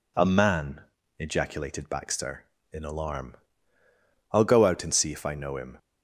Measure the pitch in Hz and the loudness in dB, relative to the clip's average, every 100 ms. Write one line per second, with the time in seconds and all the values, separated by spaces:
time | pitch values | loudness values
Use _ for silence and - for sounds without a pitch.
0 | _ - 90 95 104 85 71 71 _ _ | _ 0 4 4 4 2 -4 -12 _ _
1 | _ _ 78 - 71 82 71 - 71 69 | _ _ -4 -2 -4 -6 -8 -10 -8 -10
2 | - - 67 69 _ _ _ 80 76 76 | -8 -8 -8 -12 _ _ _ -12 -8 -6
3 | 78 71 64 - _ _ _ _ _ _ | -6 -6 -10 -16 _ _ _ _ _ _
4 | _ _ _ 107 113 120 101 87 80 - | _ _ _ 2 6 6 6 4 -2 -2
5 | 78 73 73 73 69 67 64 62 _ _ | -2 -6 -8 -6 -8 -8 -10 -18 _ _